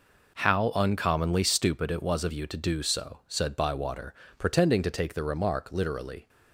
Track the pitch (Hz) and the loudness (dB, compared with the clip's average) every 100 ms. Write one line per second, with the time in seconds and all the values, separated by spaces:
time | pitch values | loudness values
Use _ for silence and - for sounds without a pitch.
0 | _ _ _ - 95 98 110 - 98 101 | _ _ _ 0 2 4 2 2 2 2
1 | 90 80 82 92 95 - 98 78 80 85 | 2 2 2 2 2 2 2 0 -2 -2
2 | 87 85 87 78 73 82 87 80 - - | 0 0 -2 -4 -6 -4 -2 -2 -2 -4
3 | - - _ - 76 71 76 69 67 71 | -6 -16 _ -2 -2 0 -2 0 -4 -6
4 | 67 - - - - - 175 107 87 - | -12 -16 -20 -4 0 4 6 4 2 -2
5 | 82 - 76 76 101 69 - 90 85 65 | -4 -2 -4 0 0 -2 -4 -2 -2 -4
6 | 65 69 _ _ _ | -8 -12 _ _ _